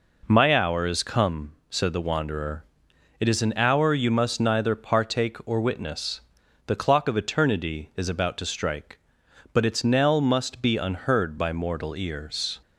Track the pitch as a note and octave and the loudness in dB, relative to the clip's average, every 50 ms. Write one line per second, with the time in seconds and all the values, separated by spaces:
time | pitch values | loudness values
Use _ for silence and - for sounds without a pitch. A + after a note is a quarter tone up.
0 | _ _ _ _ - - G#2+ A2+ C3 D3+ D3+ B2 F#2+ F2 E2+ E2+ F2 F2 F2 - | _ _ _ _ 0 4 6 6 6 6 4 4 2 2 0 0 -2 -2 -2 -4
1 | - - - A#2+ G#2+ F#2 E2 D#2 D2+ D2 - _ _ _ - - G2+ F2+ E2 F2 | -6 -2 0 2 2 2 0 -4 -8 -10 -14 _ _ _ -4 -2 -2 0 -2 -2
2 | E2 E2 D#2+ D#2+ D#2 D2+ D2+ D2+ D2 D2+ D2+ D2+ - _ _ _ _ _ _ _ | -2 -2 -2 -2 -2 -4 -6 -6 -6 -6 -6 -8 -12 _ _ _ _ _ _ _
3 | _ _ _ _ A2+ A2+ A2 - A2+ A2 G#2 - A#2 B2 C3+ C#3+ D#3 D#3 D3+ C#3 | _ _ _ _ 0 2 2 2 0 0 0 2 2 2 2 2 2 2 2 2
4 | A#2+ A#2+ A2+ A#2 A#2+ A#2 - - A#2 A2+ A2 A2 G#2+ A2+ G#2+ - - - A2+ A2 | 2 2 2 2 0 0 0 0 0 2 2 2 0 0 -2 -2 -2 0 2 2
5 | A2 - - A#2+ A#2 A#2 - - - - A#2 A2+ A2 B2 - - - D#2 - - | 2 0 -2 -2 -2 -2 -4 -10 -6 -2 -2 0 0 0 -2 -2 -6 -8 -8 -6
6 | - - - - - _ _ _ _ _ _ _ _ - G#2+ - - - C#3 D3 | -8 -8 -8 -10 -14 _ _ _ _ _ _ _ _ -4 -4 0 4 4 4 4
7 | - D3+ A2+ G#2+ G2 - - - D#3 C#3 A2 E2+ F2 E2 D#2 D#2 D#2 - _ - | 4 0 -2 -2 -2 -2 0 2 2 2 2 0 -2 -4 -6 -6 -10 -10 _ -4
8 | F2+ F2+ F2 E2+ F#2 F2 - - - - - - - E2 D2+ D2 - _ - _ | -4 -4 -2 -2 -2 -2 -2 -6 -8 -8 -6 -4 -4 -4 -4 -4 -10 _ -20 _
9 | _ _ _ _ _ _ _ - - - _ A#2+ A2+ A2+ - - - A#2+ B2 C3 | _ _ _ _ _ _ _ -20 -20 -2 _ 2 2 2 -2 0 0 2 2 4
10 | C#3 D3 D#3 D3+ C#3+ B2+ B2+ B2+ - - - B2+ - B2 A2+ - D#2+ F#2+ F#2 - | 4 4 2 2 2 2 2 2 0 -4 -8 -2 0 0 0 0 -2 -2 -4 -4
11 | - - C3 A#2 F#2 D#2+ D2+ D2+ E2 E2 E2 E2+ E2+ F2 E2+ D#2 D#2+ D#2 D2+ F2+ | 0 0 0 2 0 -2 -2 -4 -2 -2 -2 -2 -2 -4 -4 -4 -4 -6 -6 -6
12 | G2 E2+ D2+ D2 D2+ - - - - - - - _ _ _ | -6 -6 -6 -8 -10 -10 -8 -6 -6 -6 -8 -12 _ _ _